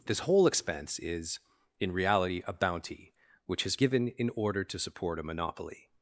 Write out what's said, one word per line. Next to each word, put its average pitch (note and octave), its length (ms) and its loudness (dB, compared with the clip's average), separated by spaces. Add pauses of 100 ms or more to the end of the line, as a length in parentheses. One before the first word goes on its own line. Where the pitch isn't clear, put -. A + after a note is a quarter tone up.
This G#2+ 120 0
whole F#3 280 6
expense D2+ 500 0
is, E2 420 -4 (400)
in F#2+ 120 -2
reality, F#2 560 2
a - 60 -6
bounty - 600 -2 (320)
which - 180 -2
has - 120 -2
given B2+ 340 2
in A#2 260 -2
order G2+ 280 0
to F2+ 160 -8
support E2+ 400 -4
a D#2+ 40 -8
monopoly. D#2+ 640 -6 (120)